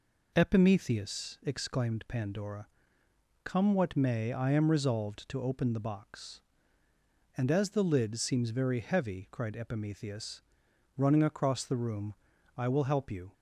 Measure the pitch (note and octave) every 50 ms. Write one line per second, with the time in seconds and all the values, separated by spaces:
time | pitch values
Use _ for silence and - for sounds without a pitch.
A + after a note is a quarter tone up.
0 | _ _ _ _ _ _ _ E3+ F3 - - F#3+ F3+ F#3+ G3 F3+ - - A#2+ G#2+
1 | G2+ - - - - - - _ - D3+ C3+ - - - - C3 A#2+ A#2 A2+ G#2+
2 | - - - A#2 A2 G2+ G2 G#2+ G2+ G2+ G#2 G#2 G#2 _ _ _ _ _ _ _
3 | _ _ _ _ _ _ _ _ _ - - F#3 G3 G#3 G3+ F#3+ F3+ - - D3
4 | C3+ B2+ A#2+ A2+ A2 A#2 B2+ B2 C3 C3+ C#3+ D3+ D#3 D#3 D#3+ D3+ C#3 C#3 A#2 A2
5 | G#2+ G#2 G#2 - - - - C3 A#2+ B2+ B2+ - D3 B2 A2+ A2+ G#2 A#2 G#2 G2+
6 | - _ - - - - - - _ _ _ _ _ _ _ _ _ _ _ _
7 | _ _ _ _ _ _ _ - C3 B2 D#3 F#3+ G#3 F#3+ - G#3+ G3 F3 D3+ C3
8 | A2+ G#2+ A2 A2+ - - C#3 B2 A#2+ A2+ A2 B2+ C3 B2+ B2+ A#2+ - - F#3 F#3
9 | C3+ G#2+ F#2 F#2 F#2+ _ - - B2 G#2+ G#2 A#2 A#2 _ B2 G#2+ G#2+ G#2 G2 -
10 | - G#2 G2+ G#2+ - - - - _ _ _ _ _ _ _ _ _ _ _ -
11 | C3+ C#3 D3 D#3 D#3 D3+ _ - D3 C3+ C3 - - - C#3 A#2+ A#2+ A#2 A2 G2+
12 | G2+ G#2 G#2 _ _ _ _ _ _ _ _ - A#2+ B2+ C3 D3 C#3 B2+ D3 C#3
13 | - - G#2+ F2+ F2+ G2 _ _